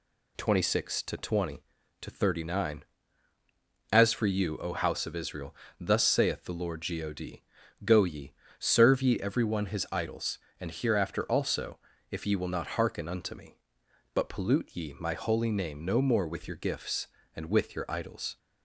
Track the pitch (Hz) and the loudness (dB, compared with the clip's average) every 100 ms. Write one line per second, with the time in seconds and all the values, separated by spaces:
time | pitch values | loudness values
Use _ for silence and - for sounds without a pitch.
0 | _ _ _ - - 98 - 87 - - | _ _ _ -4 2 2 4 -2 -2 -8
1 | - - - 107 85 71 _ _ _ _ | -6 -8 0 0 0 -4 _ _ _ _
2 | - - 101 82 82 92 80 73 - _ | -16 0 0 2 -2 -2 -2 -4 -12 _
3 | _ _ _ _ _ _ _ _ _ 113 | _ _ _ _ _ _ _ _ _ 6
4 | 113 - 107 95 85 78 90 85 90 80 | 6 4 0 2 0 0 -4 0 0 0
5 | 92 82 80 76 71 - - _ 87 110 | -4 -6 -6 -8 -10 -12 -20 _ 2 2
6 | - - 101 76 - 87 87 80 - 82 | 4 4 2 2 -6 -4 -4 -4 -4 -4
7 | 78 76 78 - _ - - _ 101 110 | -4 -6 -10 -10 _ -20 -20 _ 6 6
8 | 92 73 69 _ - - - - 117 131 | 6 -2 -12 _ -20 -8 0 6 6 6
9 | 131 117 101 123 113 107 98 98 - 92 | 2 2 0 0 0 0 -2 -4 -2 -4
10 | 82 65 - - _ _ 87 - 117 107 | -4 -6 -8 -8 _ _ -10 -4 0 2
11 | 98 - - 131 135 - - - _ _ | 0 -2 0 0 0 -4 -4 -12 _ _
12 | _ 95 101 98 90 90 82 - 117 - | _ -6 0 0 0 -2 -2 0 0 0
13 | 80 90 - - 60 _ _ _ _ _ | -6 -6 -6 -10 -14 _ _ _ _ _
14 | _ - - - 95 147 - 90 78 69 | _ -2 -2 -4 2 2 0 -8 -8 -6
15 | 82 85 - 113 117 104 85 73 87 113 | -6 -4 0 0 2 0 -2 -4 0 2
16 | 139 113 82 82 - 85 95 - - - | 4 2 0 -6 -8 -4 -4 -4 -6 -8
17 | - _ _ - 80 107 - 80 - 85 | -8 _ _ -10 2 2 2 -8 -4 -6
18 | - - - - _ _ | -6 -10 -12 -12 _ _